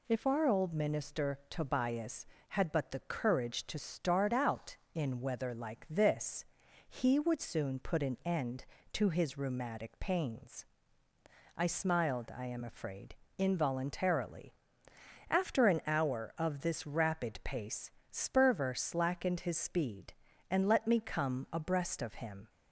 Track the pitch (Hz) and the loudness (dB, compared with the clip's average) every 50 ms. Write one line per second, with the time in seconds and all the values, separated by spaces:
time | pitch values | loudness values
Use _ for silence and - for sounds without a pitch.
0 | _ - 226 220 - 269 269 302 320 285 208 190 190 180 165 151 151 151 151 151 | _ 0 -2 0 2 0 2 4 4 4 4 4 2 0 0 -2 0 0 0 -2
1 | - - - - 147 143 139 139 - _ - - 156 135 151 135 120 120 120 117 | -4 -4 -2 -2 0 0 -2 -4 -10 _ -4 -4 -2 0 0 0 0 0 -2 -4
2 | 110 - - - - - - - - _ - 202 190 156 - 160 - - - 135 | -6 -8 -10 -12 -14 -18 -20 -20 -18 _ 0 0 0 2 2 0 0 0 -8 -8
3 | _ _ - - - 226 185 135 120 120 - - - - - 151 - - - - | _ _ -8 0 2 2 2 2 0 -2 -4 -8 -8 -6 -8 -8 -8 -10 -14 -4
4 | - 175 175 185 202 208 226 254 285 226 135 - - - - _ _ _ _ 165 | 0 2 2 4 4 2 2 2 2 2 0 -2 -6 -18 -18 _ _ _ _ -2
5 | 147 135 127 120 123 135 127 117 131 123 120 117 120 110 113 - - - 156 185 | -2 -2 -2 -2 -2 -4 -2 -2 -4 -6 -4 -6 -6 -8 -8 -10 -12 -6 0 4
6 | 214 190 117 120 - - - - - - _ _ _ _ - - - - - - | 4 4 4 2 -6 -10 -10 -12 -14 -16 _ _ _ _ -20 -20 -20 -18 -8 0
7 | - 254 269 294 294 339 330 - - - - 160 147 135 131 127 _ - - 156 | 2 4 4 4 4 2 0 0 -2 -4 -2 -2 0 0 -2 -4 _ -2 0 0
8 | 143 135 127 - - 127 131 160 127 120 123 127 - - - - _ - - - | 0 0 -2 -2 -2 -2 0 0 0 -2 -6 -8 -12 -16 -20 -20 _ -12 -2 2
9 | 214 196 156 175 170 143 - 143 139 135 127 123 127 120 113 110 113 - - _ | 2 2 4 2 0 0 0 -4 -4 -2 -2 -4 -4 -6 -6 -8 -8 -10 -6 _
10 | - - 185 175 160 120 113 110 - - - - - _ _ _ _ _ _ _ | -2 0 0 0 0 -2 -4 -8 -14 -16 -18 -18 -20 _ _ _ _ _ _ _
11 | _ _ _ _ _ - - - - - _ - 175 175 - - - 185 175 175 | _ _ _ _ _ -20 -20 -20 -20 -16 _ -2 -2 -2 -2 -2 0 0 2 4
12 | 165 151 127 123 113 - - 123 127 123 123 123 120 120 - - - 104 98 98 | 2 2 0 -2 -4 -8 -8 -6 -6 -6 -4 -6 -6 -8 -8 -8 -8 -8 -8 -8
13 | 113 123 - - - _ _ - 190 190 190 165 156 135 131 131 131 143 - - | -12 -14 -16 -18 -20 _ _ 2 2 2 4 4 2 2 2 0 -2 -2 -2 0
14 | 190 185 170 139 117 - 76 - - - _ _ _ _ _ _ _ - - - | 2 2 4 2 0 -2 -8 -14 -16 -18 _ _ _ _ _ _ _ -20 -20 -20
15 | - - - - - - - 359 370 - - 277 247 208 170 - - 151 156 156 | -20 -20 -20 -20 -6 0 0 0 0 2 4 6 6 6 6 4 2 2 2 2
16 | 160 143 127 113 113 - - - 165 160 147 143 135 170 160 - - 151 143 160 | 2 2 0 -2 -4 -8 -4 -2 -2 -2 -2 0 -2 -2 -2 -2 -6 -4 0 2
17 | 160 160 160 - - 113 - - - - - 120 104 110 - - - - _ - | 2 2 2 0 -4 -6 -6 -4 -4 -2 -2 -2 -4 -6 -8 -10 -12 -14 _ -20
18 | _ _ - - - - - 262 262 262 220 156 139 127 120 - - - - 170 | _ _ -10 -8 -8 2 4 6 6 6 4 2 0 0 0 -4 -6 -4 0 2
19 | 170 170 180 - - 180 180 175 - 175 165 - - - _ 180 151 120 101 98 | 2 2 0 0 0 0 0 0 -2 -2 -2 -2 -6 0 _ 2 2 2 -2 -8
20 | 85 - - _ _ _ _ _ _ _ 190 190 190 202 220 - - 226 233 226 | -14 -18 -20 _ _ _ _ _ _ _ 0 2 4 4 4 2 4 2 2 2
21 | 220 - - 170 143 131 127 127 135 _ - 170 156 - 185 180 175 - - - | 0 -2 -2 -2 0 0 -2 -4 -4 _ -6 -6 -2 0 0 0 0 -2 -4 -6
22 | 127 110 - - 123 104 101 98 101 _ _ _ _ _ | -6 -8 -6 -8 -10 -10 -10 -12 -16 _ _ _ _ _